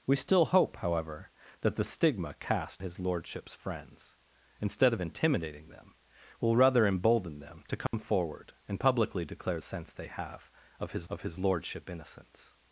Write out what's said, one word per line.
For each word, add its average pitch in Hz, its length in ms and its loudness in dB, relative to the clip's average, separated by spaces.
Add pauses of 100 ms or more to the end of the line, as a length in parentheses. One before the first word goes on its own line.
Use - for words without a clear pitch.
We 135 80 6
still 185 300 4
hope, - 320 2
however, 82 540 -2 (300)
that 107 140 2
the 104 80 0
stigma 95 500 0
cast - 500 -4
his 92 180 -6
Lordship's 90 560 -4
friends, 73 600 -12 (440)
instead 117 320 4
of 101 100 -2
intimidating 82 680 -2
them 58 280 -20 (440)
will 113 160 4
rather 127 300 6
embolden 95 520 2
them 71 300 -16
to - 80 -2
come - 220 -4
forward 85 540 -2 (160)
and 101 120 -4
publicly 120 440 2
declare 85 380 -4
sense 82 320 -8
they 80 140 -10
have 82 440 -10 (280)
of 90 120 -6
his 85 180 -6
of 101 120 -8
his 87 180 -8
Lordship' 92 500 -2
innocence. - 680 -14 (160)